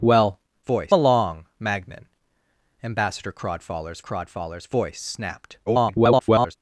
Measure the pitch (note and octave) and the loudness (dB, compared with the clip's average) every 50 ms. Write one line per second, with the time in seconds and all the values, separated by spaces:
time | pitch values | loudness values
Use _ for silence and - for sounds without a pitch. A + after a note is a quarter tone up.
0 | A2+ A2+ A#2 A2+ A2 G2+ F#2+ _ _ _ _ _ _ - B2+ G#2 D#2 - G3 F3+ | 4 6 4 4 4 2 -2 _ _ _ _ _ _ -4 -2 -2 2 2 2 4
1 | D3 C3 B2 A#2+ G#2+ F2 D#2+ D#2+ E2 _ _ _ A2 G#2+ G2+ G2 F2+ - - - | 4 4 4 2 0 -2 -6 -12 -18 _ _ _ -4 -4 -4 -4 -8 -12 -20 -20
2 | - _ _ _ _ _ _ _ _ _ _ _ _ _ _ _ - A#2 A2+ G#2+ | -20 _ _ _ _ _ _ _ _ _ _ _ _ _ _ _ -12 -8 -4 -2
3 | G#2+ G2 - - - G2 - - - G2 E2+ E2 - - F2+ E2 D#2+ E2 E2 - | -4 -4 -4 -8 -12 -12 -12 -8 -8 -6 -6 -8 -8 -10 -8 -8 -8 -10 -12 -14
4 | - - G#2+ F2+ E2+ - _ F#2+ E2+ E2 E2 E2+ - _ - A#2+ G#2 E2+ - - | -12 -10 -8 -8 -8 -8 _ -10 -10 -10 -10 -14 -12 _ -2 -2 -2 -2 -8 -12
5 | - - - - G#2+ F2+ E2+ - - _ - _ _ - A#2 B2 A#2 G#2+ F#2 A2+ | -12 -12 -10 -10 -10 -10 -10 -14 -20 _ -20 _ _ 0 2 2 2 2 2 4
6 | A#2 A#2+ A#2+ C3 - - A2 A2 A2 - - _ | 4 6 6 4 4 4 4 4 2 0 -4 _